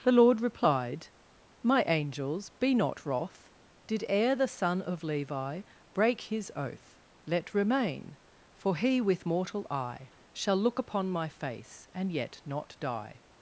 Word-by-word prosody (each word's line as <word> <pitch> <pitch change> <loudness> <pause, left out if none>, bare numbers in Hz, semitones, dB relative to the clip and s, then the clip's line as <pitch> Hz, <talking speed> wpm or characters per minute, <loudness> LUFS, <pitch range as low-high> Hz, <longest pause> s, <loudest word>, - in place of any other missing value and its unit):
The 255 - +6
Lord 240 -1 +9
replied, 150 - +1 0.5
"My 255 +2 +5
Angels, 150 +3 -1
be 260 +1 +2
not 245 - +1
wroth; - - -4 0.3
Did 220 -2 -2
e'er 220 +6 +4
the 270 0 +3
son 180 -4 0
of 180 -3 -5
Levi 145 0 -3 0.3
break 220 +4 +3
his 220 -2 -5
oath? 140 -4 -8 0.3
Let 170 +3 -1
remain; 220 +7 +1 0.3
for 195 -2 -1
he 255 +6 +3
with 190 -7 +1
mortal 185 +4 -1
eye 130 -1 -5 0.2
Shall 195 -2 +1
look 240 +6 +2
upon 200 -6 -1
my 165 -3 -1
face 130 -8 -10
and 185 0 -2
yet 150 - -5
not 145 +1 -7
die." 115 -7 -6
185 Hz, 150 wpm, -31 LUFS, 145-225 Hz, 0.5 s, Lord